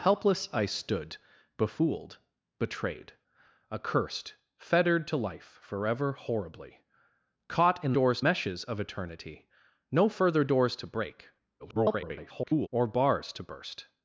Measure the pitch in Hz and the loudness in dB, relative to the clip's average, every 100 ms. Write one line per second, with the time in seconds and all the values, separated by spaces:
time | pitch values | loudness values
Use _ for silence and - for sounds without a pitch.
0 | 190 202 208 180 - 113 104 - - 98 | 4 4 4 2 0 0 0 -2 -4 -4
1 | 78 - _ _ _ - 107 - 160 87 | -4 -14 _ _ _ -2 -2 2 0 0
2 | 82 - _ _ _ _ 113 - 101 76 | -8 -18 _ _ _ _ -4 -2 -4 -6
3 | - _ _ _ _ _ _ 110 - 143 | -14 _ _ _ _ _ _ -6 0 0
4 | - - - - _ _ - 175 175 170 | 0 -6 -12 -18 _ _ 0 2 4 0
5 | 156 147 101 80 - - - 101 107 120 | 0 -2 -2 -6 -18 -20 -8 -2 -2 0
6 | 143 131 - 113 85 80 67 - _ _ | -2 -4 -4 -4 -4 -12 -16 -18 _ _
7 | _ _ _ _ _ - 175 180 139 127 | _ _ _ _ _ 4 4 4 2 4
8 | 127 120 143 180 - 87 - 104 95 - | 4 4 0 0 -2 -6 -6 -6 -6 -6
9 | 87 82 82 76 _ _ _ _ _ 139 | -8 -10 -14 -16 _ _ _ _ _ 2
10 | 208 - 185 156 135 131 123 - 90 110 | 2 4 2 4 4 4 4 0 -8 -6
11 | 87 - - _ _ _ 87 - 214 107 | -6 -10 -20 _ _ _ -6 2 2 2
12 | 80 73 80 - 123 156 101 120 120 123 | -6 -10 -12 -8 0 0 0 0 0 2
13 | 139 95 - - 87 69 - - - _ | 2 2 -2 -14 -14 -14 -14 -16 -18 _